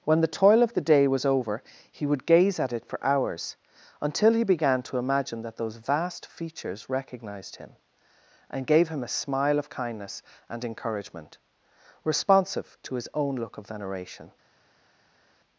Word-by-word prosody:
When 155 +1 +4
the 165 - +4
toil 200 +8 +6
of 235 -1 0
the - - 0
day 145 -3 +6
was 135 +1 0
over, 125 -5 +1 0.3
he 150 - -5
would 145 -2 -1
gaze 180 +3 +5
at 125 - -1
it 115 - -5
for - - -8
hours, 135 -10 0 0.5
until 210 +10 +4
he 230 0 +2
began 150 - +3
to 125 - -5
imagine 125 -2 -1
that 115 -1 -10
those 110 -1 -4
vast 145 +10 -2
features 160 - -9
recognized 120 -7 -7
him, - - -17 0.7
and 135 -1 -5
gave 160 +3 +5
him 150 -5 -4
a - - -8
smile 140 +3 0
of 145 +1 -7
kindness 120 -7 -7 0.3
and 115 +1 -7
encouragement, 105 -8 -7 0.7
responsive 190 +5 +2
to 130 - -7
his 120 - -5
own 140 -2 -1
look 115 -4 -7
of 105 - -13
veneration. 95 -4 -9
135 Hz, 160 wpm, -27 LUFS, 115-155 Hz, 0.7 s, toil